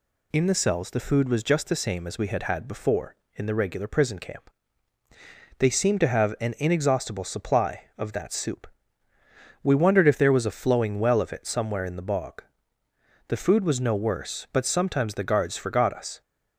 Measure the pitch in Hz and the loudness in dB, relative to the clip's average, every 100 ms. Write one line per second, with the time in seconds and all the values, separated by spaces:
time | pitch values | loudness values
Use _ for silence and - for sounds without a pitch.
0 | _ _ _ 147 180 190 - 87 - 123 | _ _ _ 0 0 2 0 -2 -4 -6
1 | - 143 131 120 - 143 - 165 - 87 | 2 2 4 0 2 0 0 -4 -4 -4
2 | 87 - 101 95 - 82 - 98 - 107 | -6 -4 -4 -4 -4 -6 -6 -4 0 0
3 | 64 _ _ - 107 107 98 92 101 - | -2 _ _ -8 -4 -2 -2 -4 -2 0
4 | 131 95 - - _ _ _ _ _ _ | 0 -2 -12 -16 _ _ _ _ _ _
5 | _ _ - - - - 131 - 196 202 | _ _ -20 -20 -20 0 0 2 0 2
6 | 151 117 107 107 117 113 151 170 139 131 | 2 4 2 0 -6 -2 0 2 2 0
7 | - 95 92 104 - 127 90 - _ - | -2 -8 -6 -8 2 2 2 -6 _ -10
8 | 107 101 - - - - - _ _ _ | -6 -6 -8 -8 -6 -8 -14 _ _ _
9 | _ _ _ - - _ 139 139 175 196 | _ _ _ -20 -20 _ 2 4 6 8
10 | 156 131 139 135 113 - 127 123 107 101 | 6 6 4 4 0 -2 2 2 2 0
11 | 113 120 87 - - - 110 101 92 90 | 2 2 0 -6 -6 -4 -2 -4 -4 -6
12 | 92 98 71 - _ _ _ _ _ _ | -4 -4 -4 -16 _ _ _ _ _ _
13 | _ _ - 117 - 214 185 127 123 104 | _ _ -8 -2 2 2 2 0 0 0
14 | 110 85 - - - 135 - 175 185 143 | 0 -4 -6 -14 -4 -4 -2 -2 -2 -2
15 | 113 101 92 107 90 - 95 117 113 - | -4 -6 0 0 0 -6 -2 2 0 -2
16 | - - _ _ _ | -14 -16 _ _ _